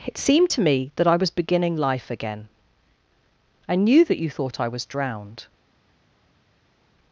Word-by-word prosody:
It - - -9
seemed 325 +6 +4
to 250 - 0
me 135 -6 +1
that 175 0 +2
I 170 - +5
was 185 0 0
beginning 175 0 -1
life 135 -5 -2
again. 110 -2 -8 1.2
I 175 - -1
knew 240 - +6
that - - -2
you 165 -1 -3
thought 135 -4 -6
I 115 - -2
was 120 0 -7
drowned. 115 -6 -8
150 Hz, 150 wpm, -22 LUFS, 125-180 Hz, 1.2 s, knew